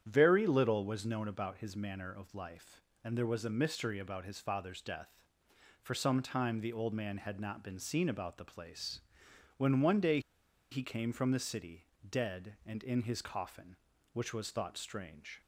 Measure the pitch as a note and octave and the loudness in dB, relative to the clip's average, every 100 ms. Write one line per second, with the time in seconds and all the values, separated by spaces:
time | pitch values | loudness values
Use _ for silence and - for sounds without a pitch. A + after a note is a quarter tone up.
0 | - G#2 D#3+ F#3+ G#3+ C3 A#2+ G#2+ G2+ A2 | 4 8 10 10 6 6 6 4 2 -2
1 | A2 A2 G#2 G2+ F#2+ G2 A2 G2 G2+ F#2+ | -2 -2 -2 -2 -4 -4 -8 -6 -6 -6
2 | F#2 G2 F#2 G2+ E2+ E2+ - - _ _ | -8 -10 -12 -10 -10 -12 -20 -20 _ _
3 | A2+ A#2 A#2 A2+ A2+ A2 D#3 - A#2 G2+ | -4 0 2 2 0 2 0 0 -2 -4
4 | F#2+ F#2+ F#2 G2+ - G2 F#2 F#2 - D#2+ | -6 -6 -8 -8 -4 -4 -4 -10 -8 -8
5 | - - _ _ _ - - _ - B2+ | -10 -20 _ _ _ -20 -20 _ -6 0
6 | C#3 C3 B2 C3 A#2+ A2+ A2+ A2+ A2+ A2 | 2 2 0 0 0 0 -4 -2 -2 -2
7 | G#2 G2+ G#2+ G2+ G#2 F#2+ G#2 F#2+ - D3+ | -4 -4 -6 -4 -6 -6 -10 -8 -2 0
8 | F3 G#2+ F2+ - E2+ - E2+ - - - | 2 0 -6 -8 -14 -12 -14 -10 -10 -10
9 | _ - - - - - C3+ C3+ D3+ G#3 | _ -20 -20 -20 -20 0 4 6 6 4
10 | F3 D3+ - _ _ _ _ C3 B2+ A#2 | 4 2 0 _ _ _ _ -6 -4 -2
11 | A#2 A#2 B2+ C3 - A2 E2+ E2 _ _ | -2 0 2 2 0 -6 -8 -16 _ _
12 | G2+ C3 A2+ F#2 F#2+ G#2 - A2 B2+ B2 | -4 -2 0 -4 -10 -16 -8 -8 0 0
13 | A2 A#2 - G#2 F2+ - F2 F#2 _ _ | 2 -4 -4 -4 -6 -10 -18 -20 _ _
14 | _ A#2 B2 A2 G2+ A#2 F2+ - - G#2+ | _ -4 -2 -4 -4 -4 -4 -6 -8 -8
15 | E2+ D2+ - - | -10 -14 -16 -16